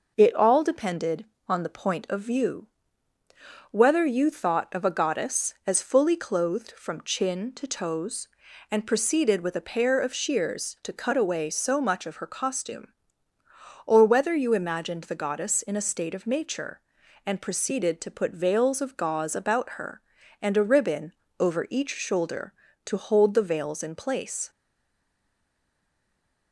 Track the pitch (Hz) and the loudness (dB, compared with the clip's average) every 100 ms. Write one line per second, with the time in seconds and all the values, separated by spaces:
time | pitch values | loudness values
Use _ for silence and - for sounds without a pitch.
0 | _ - 208 - 220 277 320 320 190 170 | _ 6 6 8 6 6 2 -2 -4 -2
1 | 165 156 - _ - 180 165 - 202 165 | -2 -4 -8 _ -4 -2 -2 -2 -2 -2
2 | - 202 214 254 220 - - _ _ _ | -4 -6 -2 0 0 -2 -14 _ _ _
3 | _ _ _ _ - - - 202 254 330 | _ _ _ _ -20 -20 -6 6 6 6
4 | 320 240 294 - 180 165 - 185 185 170 | 2 2 0 0 0 0 -2 -2 -2 0
5 | 160 - - - - - - 185 - 262 | 0 0 -4 -4 -4 -6 -2 -2 4 4
6 | 302 339 - 180 170 190 - - - 160 | 4 0 -2 -2 0 -2 -8 -14 -10 -10
7 | - - 185 180 233 262 269 - 170 160 | -8 -2 -2 -2 -8 -10 -10 -6 -4 -4
8 | 180 - - _ - - - 214 214 220 | -6 -8 -12 _ -20 -20 -6 -6 -2 -2
9 | - 311 269 196 180 180 - 233 240 262 | 0 2 2 2 -2 -6 -6 -2 0 0
10 | 254 - - 254 165 - - - - - | -2 -4 -2 -2 -2 -6 -10 -10 -14 -6
11 | - 277 185 170 156 - - 277 240 185 | -2 0 0 0 -4 -4 -2 0 0 -2
12 | 165 - 165 - 262 262 - - - _ | -6 -12 -14 -6 -4 -4 -8 -12 -16 _
13 | _ _ _ _ _ - - - - 220 | _ _ _ _ _ -20 -20 -16 6 8
14 | 220 240 302 330 247 214 175 165 170 170 | 10 6 4 0 2 2 0 -4 -4 -8
15 | - - 147 147 185 - - 208 202 - | -8 -6 -4 -4 -2 -2 -2 -4 -4 -4
16 | 165 185 226 262 - - - - _ _ | -6 -6 -2 -2 -2 -8 -8 -12 _ _
17 | _ - - 196 - 180 - 269 170 165 | _ -10 -6 -4 -4 -4 -2 0 0 -2
18 | - - 202 175 180 208 254 269 262 - | -10 -4 -4 0 2 4 2 0 -6 -4
19 | 165 156 156 196 202 226 - - - - | -2 -2 -2 -4 0 0 -2 -10 -12 -14
20 | _ _ - _ 202 202 208 285 208 151 | _ _ -20 _ -2 0 4 4 4 -4
21 | 160 _ _ _ 185 165 - 254 277 - | -8 _ _ _ 0 0 -2 -4 -4 -6
22 | - 190 165 - - _ _ _ - 208 | -2 -2 -2 -6 -10 _ _ _ -6 -6
23 | - 214 208 214 190 156 147 151 156 160 | 2 6 6 4 0 -2 -4 -8 -10 -8
24 | - 254 - - - _ _ _ _ _ | -6 -6 -6 -8 -10 _ _ _ _ _
25 | _ _ _ _ _ _ _ _ _ _ | _ _ _ _ _ _ _ _ _ _
26 | _ _ _ _ _ | _ _ _ _ _